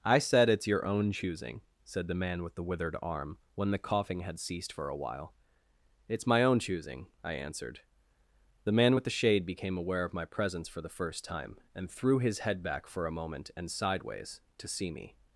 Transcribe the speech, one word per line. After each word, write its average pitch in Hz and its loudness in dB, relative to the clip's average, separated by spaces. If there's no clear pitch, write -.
"I 117 6
said 120 8
it's 110 4
your 101 2
own 104 2
choosing," 82 -6
said 87 -4
the 90 -2
man 90 -2
with 85 -8
the 90 -6
withered 85 -2
arm, 76 -4
when 101 0
the 101 2
coughing 95 -2
had 87 -8
ceased - -6
for 71 -4
a 69 -4
while. 69 -8
"It's 113 -4
my 117 6
own 127 6
choosing," 85 -4
I 85 -4
answered. 69 -8
The 104 0
man 120 8
with 127 4
the - -4
shade 101 4
became 92 -4
aware 90 0
of 82 -4
my 85 -4
presence 90 -4
for 82 -8
the 80 -10
first 82 -6
time, 69 -8
and 95 -8
threw 131 2
his 117 0
head 98 -2
back 73 -4
for 85 -4
a 80 -4
moment 80 -8
and 87 -8
sideways, - -4
to 101 -12
see 92 -4
me. - -12